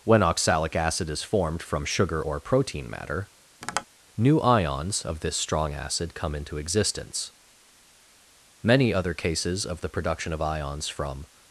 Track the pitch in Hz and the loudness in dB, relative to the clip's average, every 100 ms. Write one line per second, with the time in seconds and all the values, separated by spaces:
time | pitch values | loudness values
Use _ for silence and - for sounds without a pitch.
0 | - 110 85 82 - 82 80 85 80 - | 8 6 6 4 2 2 2 2 0 0
1 | 78 76 - 107 82 82 - 78 73 - | -4 -6 0 0 2 -2 -4 -4 -2 0
2 | 90 82 - 73 - 131 - 76 60 50 | 0 0 -2 -4 0 0 0 -6 -8 -10
3 | 50 82 101 - - _ - - - _ | -6 -6 -8 -16 -20 _ -8 -8 -10 _
4 | - - 123 156 120 120 78 67 85 - | -12 2 4 6 6 4 4 -2 -2 -4
5 | - 78 82 - - 80 76 69 67 - | -4 -4 -4 -4 -2 0 0 -4 -6 -4
6 | 82 - 82 73 78 76 76 98 101 - | -4 -4 -4 -4 -6 -8 -2 0 0 -2
7 | - - - - _ _ _ _ _ _ | -8 -8 -10 -14 _ _ _ _ _ _
8 | _ - _ - _ _ 107 131 123 92 | _ -20 _ -20 _ _ 4 6 6 2
9 | 90 85 87 80 87 92 - 80 92 - | 0 -2 -2 0 -2 -2 -4 -6 -4 -4
10 | 82 82 - 78 78 78 71 71 - - | -4 -4 -4 -2 -2 -2 -4 -6 -8 -6
11 | 73 69 73 - - | -6 -6 -14 -18 -20